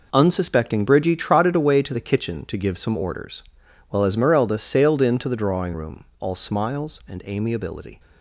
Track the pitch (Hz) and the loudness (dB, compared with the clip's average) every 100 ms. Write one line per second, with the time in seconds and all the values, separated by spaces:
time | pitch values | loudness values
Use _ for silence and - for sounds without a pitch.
0 | _ 135 165 - 175 127 117 107 104 143 | _ 4 4 4 2 0 2 -2 4 4
1 | 165 165 - 156 180 175 147 139 139 123 | 4 -2 2 4 4 2 2 2 0 -6
2 | - 135 - 80 - 101 98 87 - 104 | -2 -2 -2 -10 -8 -4 -4 -2 -4 -2
3 | 90 - - - - _ _ _ _ 101 | -4 -6 -12 -16 -20 _ _ _ _ 0
4 | 101 107 131 160 110 107 - 131 147 151 | 0 2 4 4 2 -2 0 2 4 4
5 | 127 123 131 120 104 92 90 82 78 - | 2 2 -2 -2 -2 -2 -4 -6 -10 -14
6 | - _ 101 92 - 104 110 143 151 - | -20 _ -8 -6 -6 -4 -4 -6 -8 -12
7 | - 95 - 101 110 117 85 - - - | -12 -14 -8 -4 -2 -4 -6 -10 -16 -20
8 | _ _ | _ _